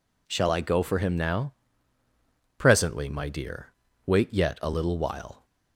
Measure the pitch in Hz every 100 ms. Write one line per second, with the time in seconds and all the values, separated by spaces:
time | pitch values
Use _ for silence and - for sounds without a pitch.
0 | _ _ _ - 85 80 82 87 87 95
1 | 95 87 82 92 143 _ _ _ _ _
2 | _ _ _ _ _ _ 135 104 87 -
3 | 71 71 73 73 64 50 - _ _ _
4 | - 95 117 101 82 - 78 78 82 85
5 | 76 71 - - _ _ _